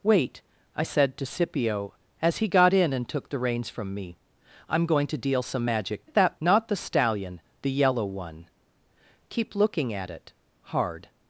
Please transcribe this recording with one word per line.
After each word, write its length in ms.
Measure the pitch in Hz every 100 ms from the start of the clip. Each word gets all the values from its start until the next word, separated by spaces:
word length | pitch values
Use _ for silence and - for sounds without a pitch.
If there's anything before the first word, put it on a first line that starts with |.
Wait," 380 | 208 208 127 - _ _ _
I 60 | -
said 340 | 123 - 139 -
to 80 | 135
Scipio, 640 | - 175 143 113 104 101 _ _ _
as 140 | 170 -
he 100 | 214
got 260 | 185 180
in 180 | 196 170
and 160 | 131 120
took 220 | 147 -
the 80 | 131
reins 320 | 123 120 120
from 240 | - 98
me. 240 | 98 92 85 _ _ _ - -
"I'm 200 | 165 165
going 180 | 151 143
to 100 | 139
deal 260 | 139 131
some 240 | 123 127
magic 420 | 120 113 101 104
at 100 | _
that 240 | - 185 _
not 280 | 165 208 -
the 80 | 196
stallion, 680 | - 151 120 107 92 90 _ _
the 100 | 139
yellow 340 | 135 135 123 101
one. 440 | 95 87 80 85 _ _ _ _ _ _ _ _
Keep 260 | - 220 202
looking 360 | 214 - 127
at 180 | 101 90
it 220 | 80 - _ _ _
hard." 480 | - 151 95 82 87 _